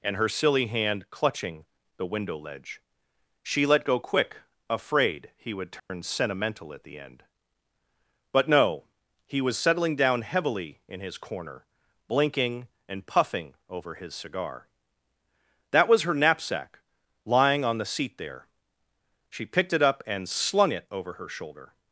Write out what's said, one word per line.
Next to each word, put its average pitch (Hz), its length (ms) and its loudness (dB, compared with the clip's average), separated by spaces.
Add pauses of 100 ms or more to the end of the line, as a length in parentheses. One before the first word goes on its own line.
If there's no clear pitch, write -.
And 101 120 -2
her 107 140 2
silly 139 360 2
hand 107 460 -2
clutching 85 540 -2 (320)
the 92 100 -4
window 92 300 -4
ledge. 73 440 -12 (640)
She 143 240 0
let 147 180 6
go, 127 140 2
quick, - 400 0 (320)
afraid 113 680 0
he 113 180 -8
would 92 200 -8
turn 87 300 -12
sentimental 104 680 -4
at 69 100 -16
the 73 140 -16
end. 65 260 -18 (1080)
But 131 160 4
no; 113 380 4 (400)
he 139 160 -4
was 127 160 0
settling 165 380 2
down 127 260 2
heavily 107 680 -4
in 95 120 -12
his 95 180 -10
corner, 80 480 -12 (420)
blinking 123 600 0 (200)
and 95 200 -8
puffing 87 480 0 (120)
over 87 280 -8
his 85 180 -12
cigar. 80 540 -8 (1040)
That 165 160 6
was 226 160 6
her 165 100 -2
knapsack 143 640 0 (480)
lying 139 400 4
on 113 140 0
the 104 60 -4
seat - 340 -6
there. 69 260 -10 (840)
She - 160 -8
picked 180 280 0
it 151 80 2
up 139 240 4
and 98 240 -4
slung 190 420 2
it 87 200 -6
over 90 220 -8
her - 140 -12
shoulder. 73 460 -12 (180)